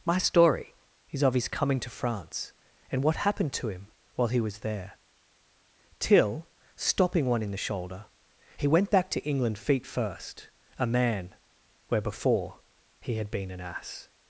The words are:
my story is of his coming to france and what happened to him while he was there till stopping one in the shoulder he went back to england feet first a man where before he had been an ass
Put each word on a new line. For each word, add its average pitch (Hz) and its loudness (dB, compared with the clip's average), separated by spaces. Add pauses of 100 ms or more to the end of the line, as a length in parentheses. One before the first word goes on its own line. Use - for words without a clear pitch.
my 175 2
story 170 4 (380)
is 135 -2
of 131 4
his 123 0
coming 139 0
to - -10
france - -6 (380)
and 131 -2
what 160 2
happened 190 -2
to - -4
him 98 -8 (240)
while 120 2
he 120 2
was 107 -4
there 104 -8 (1000)
till 139 4 (280)
stopping - 0
one 117 2
in 104 -4
the 98 -6
shoulder 92 -6 (520)
he 143 0
went 175 4
back 185 4
to - -2
england 127 0
feet 139 0
first - -6 (280)
a 123 0
man 113 0 (540)
where 110 2
before 104 0 (400)
he 120 -4
had 107 -4
been 98 -4
an 92 -10
ass - -12 (200)